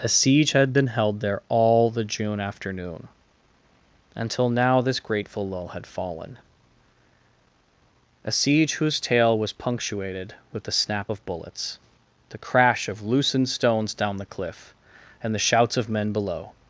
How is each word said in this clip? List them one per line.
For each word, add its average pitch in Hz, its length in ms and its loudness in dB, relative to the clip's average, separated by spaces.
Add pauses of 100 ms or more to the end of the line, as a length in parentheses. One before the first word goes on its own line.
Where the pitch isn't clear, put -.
A 117 60 -2
siege 147 440 4
had 135 200 4
been 135 140 4
held 107 340 0
there 101 260 -2
all 113 440 4
the 113 120 -2
June 107 360 -4
afternoon, 95 680 -8 (1040)
until 120 340 0
now 123 320 4
this 127 180 -2
grateful 104 480 -4
lull 90 280 -8
had 87 100 -10
fallen, 90 520 -8 (1900)
a 117 80 -4
siege 147 440 2
whose 156 220 -2
tale 117 400 2
was 107 140 -2
punctuated 98 800 -6 (220)
with 107 100 -8
the 104 100 -8
snap - 380 -4
of 104 160 -6
bullets, - 540 -10 (520)
the - 80 -14
crash 123 520 2
of 107 120 -10
loosened 131 460 2
stones 110 460 0
down 104 240 -2
the 98 80 -8
cliff, - 440 -10 (540)
and 110 100 -2
the 107 40 -2
shouts 117 400 2
of 110 100 -2
men 107 240 -2
below. 98 400 -4 (180)